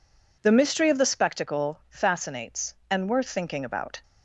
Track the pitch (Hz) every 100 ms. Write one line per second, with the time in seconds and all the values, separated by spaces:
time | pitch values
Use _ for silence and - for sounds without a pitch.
0 | _ _ _ _ 214 226 285 - 320 269
1 | 262 - 175 - 160 147 147 165 _ -
2 | 202 175 - 131 117 - - _ _ 190
3 | 190 254 254 - 175 147 127 98 - -
4 | _ _